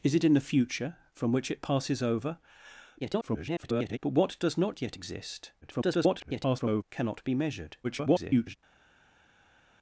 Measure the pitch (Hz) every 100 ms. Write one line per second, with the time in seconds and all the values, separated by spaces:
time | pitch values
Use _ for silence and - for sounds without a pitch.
0 | 147 165 165 143 - 143 120 - 127 -
1 | _ - 117 127 - - - 135 - 127
2 | 120 113 139 170 _ - - - - -
3 | - 214 - 117 131 170 - 120 120 113
4 | 143 139 190 - 165 - 196 - 113 98
5 | 95 98 - - - _ - - 175 170
6 | 156 - - 120 139 127 117 107 - -
7 | 117 - - 127 156 104 78 - 123 113
8 | 139 175 87 123 113 - _ _ _ _
9 | _ _ _ _ _ _ _ _